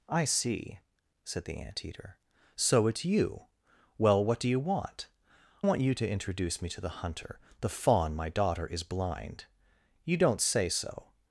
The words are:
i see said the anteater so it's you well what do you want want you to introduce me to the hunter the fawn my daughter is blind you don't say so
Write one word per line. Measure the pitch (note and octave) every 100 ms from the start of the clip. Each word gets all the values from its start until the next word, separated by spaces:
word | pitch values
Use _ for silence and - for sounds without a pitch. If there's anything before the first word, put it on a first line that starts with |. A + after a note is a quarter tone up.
| -
i | D#3+
see | D3 - B2 G#2 - - _ _ _ _
said | - -
the | - D2+
anteater | - - - - F#2+ - _ _ _
so | - - B2 A2
it's | -
you | E3+ G#3 - - - _ _ _ _ -
well | G#2+ G2+
what | G#2 A#2
do | B2
you | B2+
want | D#3 F#3+ - - - _ _ - _ _
want | G3 F3+
you | C3
to | B2+ G#2+
introduce | G2 - F#2 F2 -
me | F2
to | -
the | F2
hunter | - F2 - - - - -
the | G#2
fawn | - - G#2+ D#2+ D#2
my | E2
daughter | G2+ G2 E2 E2
is | E2
blind | E2 F#2 F#2 G1+ G#1+ - - _ _ _ _ _
you | - E3+
don't | F3 G2+
say | - A#2+ F2
so | - - - - _ _